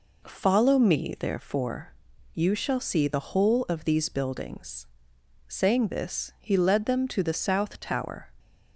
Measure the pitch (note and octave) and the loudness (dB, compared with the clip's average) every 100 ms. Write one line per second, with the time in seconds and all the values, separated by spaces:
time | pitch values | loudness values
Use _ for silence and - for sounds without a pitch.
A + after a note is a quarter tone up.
0 | _ _ - - F#3+ F#3+ B3 C4+ A3 D3 | _ _ -20 -2 2 4 6 6 6 4
1 | D#3 - - D#2 - C#3 B2 - - - | 0 -4 -4 -4 -4 -4 -2 -6 -10 -20
2 | - - - - E3+ G#3 - B3+ - D#3+ | -20 -20 -12 -2 0 0 -2 -2 0 0
3 | C#3+ C#3 - F#3+ G3+ B3 - E3 - D#3 | 0 -2 -2 0 2 2 0 -2 0 0
4 | D3+ C3+ C3 C3 - - - - - - | 0 -4 -4 -6 -8 -10 -12 -16 -18 -20
5 | - _ _ - - - F#3+ B3 G#3 D2 | -20 _ _ -20 -16 0 2 2 0 -2
6 | - - - _ - G3 F3+ G#3 A3 B3+ | -6 -8 -10 _ -2 2 4 2 0 -2
7 | C4 - E3 D#3+ - F#3+ G#3 - - B2 | -2 -2 -2 -2 0 0 -2 -8 -6 -6
8 | - - - - _ _ _ | -4 -10 -14 -20 _ _ _